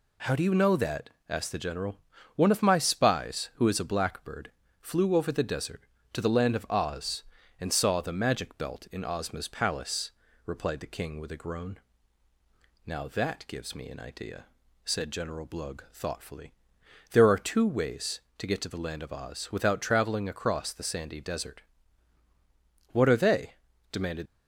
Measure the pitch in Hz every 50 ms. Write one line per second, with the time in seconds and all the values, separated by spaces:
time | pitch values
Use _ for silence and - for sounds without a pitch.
0 | _ _ _ _ - 123 131 143 170 196 190 185 196 196 190 147 - 78 73 -
1 | - - _ _ _ - 80 80 - - - 78 - 87 85 90 95 101 104 -
2 | _ _ _ - - - _ - 160 202 214 - 208 196 190 165 - - - -
3 | 131 113 92 76 62 - - - - - _ - 120 110 104 - 92 76 101 101
4 | 95 92 - - _ - - 71 - - _ _ _ _ _ _ - - - 165
5 | 190 190 185 165 151 165 143 - 135 110 - 71 - - - - _ _ _ _
6 | _ _ - - 101 110 113 123 120 120 117 110 - - - 101 85 73 71 67
7 | - - - - - - _ - _ - _ _ 90 92 - - - 104 90 87
8 | 85 90 85 92 113 127 131 - 98 - - - 78 67 - - - - - 92
9 | 92 - 87 85 80 - - 78 - - - - 117 101 78 67 65 - - -
10 | - - _ _ _ _ _ _ _ - 82 - - 87 78 73 - - - -
11 | 90 80 76 76 78 78 80 76 - 85 85 85 87 92 98 - _ _ _ _
12 | _ _ _ _ _ _ _ _ _ _ _ _ _ _ _ _ _ - 82 73
13 | 71 69 - 104 117 160 - - - - - 67 - - - 71 - - - -
14 | - 64 - - 57 52 50 50 - _ _ _ _ _ _ _ _ - - -
15 | 82 76 - 90 85 80 80 80 78 73 - 82 76 69 67 - - - _ -
16 | - 78 65 - - - 69 67 - - _ _ _ _ _ _ _ - - -
17 | _ _ - 120 113 107 101 95 - - - 226 226 214 147 104 80 69 60 -
18 | - - - - _ _ _ - - 92 98 - - 92 - 85 82 80 80 76
19 | 76 71 73 67 65 65 - - - - - 98 - 104 98 95 - - 117 113
20 | 110 113 107 107 101 95 90 - - 117 92 73 - - - - - - - 87
21 | 80 78 - 76 71 - 87 85 - - - - _ _ _ _ _ _ _ _
22 | _ _ _ _ _ _ _ _ _ _ _ _ _ _ _ _ _ _ - 113
23 | 127 131 123 113 175 214 202 - - - - _ _ _ _ _ _ _ - 104
24 | 92 87 82 80 82 - _ _ _